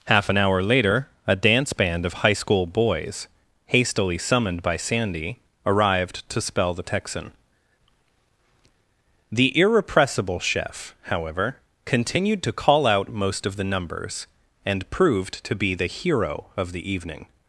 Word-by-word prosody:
Half 105 Hz, -3 st, +5 dB
an 100 Hz, -, +3 dB
hour 95 Hz, -2 st, +3 dB
later, 130 Hz, +4 st, +3 dB, 0.2 s
a 95 Hz, -, +4 dB
dance 115 Hz, +7 st, +4 dB
band 85 Hz, -2 st, 0 dB
of 90 Hz, -, -3 dB
high 110 Hz, -2 st, +4 dB
school 100 Hz, -2 st, +1 dB
boys, 110 Hz, +7 st, -2 dB, 0.4 s
hastily 110 Hz, -8 st, +2 dB
summoned 100 Hz, -4 st, 0 dB
by 85 Hz, -1 st, -1 dB
Sandy, 105 Hz, -2 st, -3 dB, 0.3 s
arrived 100 Hz, -3 st, +1 dB
to -, -, -3 dB
spell 90 Hz, 0 st, -1 dB
the 90 Hz, 0 st, -9 dB
Texan. -, -, -6 dB, 2.0 s
The 125 Hz, +6 st, +3 dB
irrepressible 160 Hz, -, +3 dB
chef, -, -, -3 dB
however, 80 Hz, -2 st, -3 dB, 0.3 s
continued 175 Hz, -, 0 dB
to -, -, -1 dB
call 145 Hz, 0 st, +4 dB
out 100 Hz, 0 st, +3 dB
most 100 Hz, -4 st, -3 dB
of 100 Hz, -2 st, -3 dB
the 100 Hz, -, -4 dB
numbers 95 Hz, -3 st, -5 dB, 0.4 s
and 95 Hz, -1 st, -3 dB
proved 95 Hz, -, 0 dB
to -, -, -3 dB
be 95 Hz, -2 st, 0 dB
the 90 Hz, -, -1 dB
hero -, -, -2 dB
of 90 Hz, -2 st, -4 dB
the 90 Hz, +2 st, -8 dB
evening. 85 Hz, -6 st, -7 dB
100 Hz, 140 wpm, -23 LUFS, 90-120 Hz, 2.0 s, Half